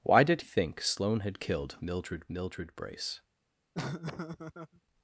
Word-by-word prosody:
Why 135 - +11
did 170 +2 +4
think - - 0
Sloane 105 +3 +3
had 100 -1 -4
killed 70 -2 -2
Mildred 90 0 -5
Mildred 90 +2 -6
Brace?" - - -5
90 Hz, 105 wpm, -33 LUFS, 90-105 Hz, -, Why